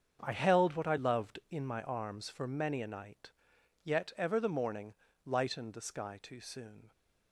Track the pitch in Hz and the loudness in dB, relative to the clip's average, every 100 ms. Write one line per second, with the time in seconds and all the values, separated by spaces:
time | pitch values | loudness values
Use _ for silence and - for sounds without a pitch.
0 | _ _ - 196 165 180 180 151 156 151 | _ _ -4 2 8 8 6 2 0 2
1 | 127 120 101 - _ 160 135 113 - 120 | 4 2 0 -10 _ -4 -2 -4 -2 -2
2 | 107 104 - - 127 139 151 143 107 101 | -2 -6 -10 -6 -4 -2 0 0 -2 -6
3 | 101 - - _ _ _ _ _ 160 151 | -10 -16 -20 _ _ _ _ _ 0 0
4 | - - 170 220 220 147 117 104 107 - | 0 -2 0 2 2 2 0 -2 -8 -14
5 | _ _ 135 127 131 - 113 110 - - | _ _ 0 0 2 -2 -8 -8 -8 -6
6 | 104 101 - 123 - 131 110 104 110 _ | -6 -8 -14 -14 -12 -12 -12 -18 -20 _
7 | _ _ _ | _ _ _